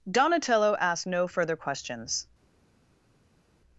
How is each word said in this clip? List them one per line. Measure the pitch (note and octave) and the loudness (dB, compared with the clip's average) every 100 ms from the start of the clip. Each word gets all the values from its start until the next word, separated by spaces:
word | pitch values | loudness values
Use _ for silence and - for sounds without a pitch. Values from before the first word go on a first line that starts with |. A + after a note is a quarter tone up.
| - | 0
Donatello | A3+ D4 E4+ - A3+ G#3 G#3 | 2 4 2 2 4 4 2
asked | F3+ E3+ | 0 -2
no | F#3 F3+ F3+ | -2 -2 0
further | - E3 D#3+ | 0 -2 -2
questions. | - C#3 - A#2+ A2+ - - _ _ _ _ _ _ _ _ _ _ _ _ _ _ | -4 -6 -8 -12 -6 -8 -8 _ _ _ _ _ _ _ _ _ _ _ _ _ _